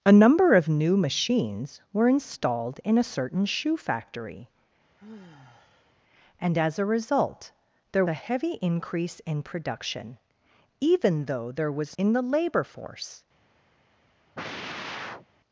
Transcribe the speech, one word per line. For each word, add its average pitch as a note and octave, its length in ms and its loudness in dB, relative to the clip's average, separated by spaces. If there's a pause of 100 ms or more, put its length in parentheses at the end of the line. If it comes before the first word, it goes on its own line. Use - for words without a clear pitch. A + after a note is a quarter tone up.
A G3+ 80 6
number C4 440 8
of F3 120 6
new D#3+ 300 2
machines C#3+ 800 -2 (140)
were A3+ 160 2
installed B2+ 760 -2
in A3 140 2
a A#3+ 60 4
certain F3+ 420 -2
shoe D#4 320 -2
factory, A2+ 720 -8 (1900)
and E3+ 200 0
as D#3+ 200 0
a G3+ 60 -2
result A3+ 680 -2 (400)
there F#3+ 160 2
a D#3 140 -6
heavy C4 380 -4
increase E3+ 600 -4
in D3+ 200 -4
production C3 760 -8 (640)
even A3+ 440 2
though B2 260 -6
there D3+ 200 -4
was D3 260 -6
in G3 160 2
the B3 80 0
labor C4 440 -2
force. - 600 -14 (2250)